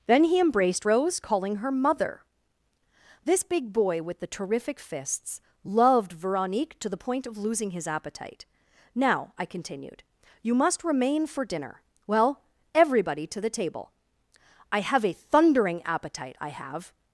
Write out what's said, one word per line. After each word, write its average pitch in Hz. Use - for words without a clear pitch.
Then 269
he 349
embraced 208
Rose, 262
calling 202
her 262
mother. 269
This 370
big 262
boy 185
with 170
the 175
terrific 226
fists -
loved 226
Veronique 190
to 214
the 185
point 247
of 226
losing 208
his 170
appetite. -
"Now," 233
I 185
continued, 143
"you 233
must 320
remain 294
for 277
dinner. 156
Well, 220
everybody 185
to 202
the 226
table. 185
I 208
have 240
a 175
thundering 254
appetite, 156
I 151
have." 139